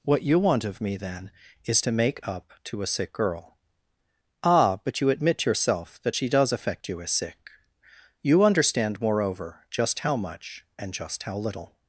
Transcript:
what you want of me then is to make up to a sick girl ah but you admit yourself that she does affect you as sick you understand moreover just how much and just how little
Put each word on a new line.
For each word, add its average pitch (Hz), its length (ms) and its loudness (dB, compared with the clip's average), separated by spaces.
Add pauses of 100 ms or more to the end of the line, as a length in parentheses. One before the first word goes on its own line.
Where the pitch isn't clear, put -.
what 143 200 0
you 156 160 4
want 165 240 2
of 101 180 -6
me 101 160 -2
then 92 340 -10 (340)
is 113 160 0
to 123 100 -2
make 117 360 0
up 92 260 -8 (120)
to 104 160 -8
a 95 60 -4
sick - 280 -6
girl 87 440 -4 (840)
ah 139 420 6
but - 160 -4
you 139 80 4
admit 151 360 2
yourself 104 580 0
that 117 140 -2
she 127 140 -2
does 139 220 4
affect - 380 -6
you 87 120 -6
as 85 100 -10
sick - 400 -6 (720)
you 156 220 6
understand 143 580 2
moreover 101 680 -2
just - 300 -2
how 151 160 0
much - 480 -10 (140)
and 95 140 -8
just - 300 -10
how 101 140 -8
little 98 400 -8 (120)